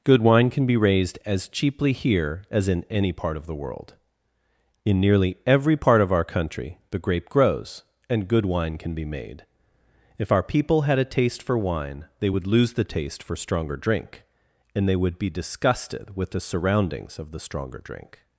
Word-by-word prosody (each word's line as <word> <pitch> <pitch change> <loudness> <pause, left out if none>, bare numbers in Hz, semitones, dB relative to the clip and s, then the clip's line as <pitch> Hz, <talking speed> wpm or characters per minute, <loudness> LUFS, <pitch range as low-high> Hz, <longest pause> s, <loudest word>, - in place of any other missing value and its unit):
Good 130 -5 +6
wine 115 +2 +7
can 135 +3 0
be 125 -1 +3
raised 95 -4 +2
as 95 -3 -1
cheaply 140 -1 0
here 95 - -1
as 105 -4 0
in 90 -3 0
any 100 -4 0
part 80 -2 -5
of 75 - -13
the 80 - -8
world. 70 -2 -10 0.9
In 100 -3 +2
nearly 95 -1 +3
every 140 +4 +5
part 120 -6 +6
of 100 -2 +1
our 85 -3 +3
country 80 -3 -6
the - - -4
grape 85 -1 -3
grows - - +1 0.3
and 110 -6 -1
good 115 0 +2
wine 80 -3 -2
can 85 -1 -7
be 80 -1 -6
made. 75 -3 -10 0.7
If - - -5
our - - +5
people 155 +1 +1
had 140 -1 +2
a 130 - +2
taste 125 -2 -1
for 125 - -1
wine 80 -8 -4
they 100 -2 0
would 95 0 -3
lose 120 +2 +4
the 115 -3 -1
taste 75 -4 -6
for - - -7
stronger 80 -4 -3
drink, 70 - -3 0.5
and 100 -1 0
they 95 - +3
would 90 -1 -1
be 100 -1 -3
disgusted 100 +2 -2
with 95 -1 -5
the - - -3
surroundings 95 -5 -1
of 75 0 -12
the 80 - -10
stronger 65 -2 -8
drink. - - -16
95 Hz, 195 wpm, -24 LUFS, 85-120 Hz, 0.9 s, wine